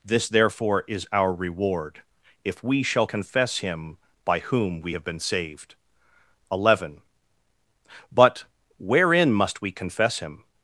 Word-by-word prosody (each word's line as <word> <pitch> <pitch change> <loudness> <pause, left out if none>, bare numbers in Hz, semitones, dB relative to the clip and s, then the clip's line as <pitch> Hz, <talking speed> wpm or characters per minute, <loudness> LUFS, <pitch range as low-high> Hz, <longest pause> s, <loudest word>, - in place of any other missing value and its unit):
This 115 +3 0
therefore 110 -2 +2
is 100 -5 -7
our 95 -2 +2
reward, 90 -2 -5 0.4
if - - -6
we 135 +3 +1
shall 110 -3 +1
confess 110 +5 -1
him 80 -5 -8 0.3
by - - +1
whom 95 -10 -2
we 85 +1 -6
have 85 -4 -8
been 85 -2 -7
saved. 80 -2 -5 0.8
Eleven 95 -6 +2 1.1
But, - - +6 0.3
wherein 170 -6 +4
must 100 -3 0
we 100 -1 -4
confess 90 -1 -2
him? - - -13
100 Hz, 130 wpm, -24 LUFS, 85-110 Hz, 1.1 s, But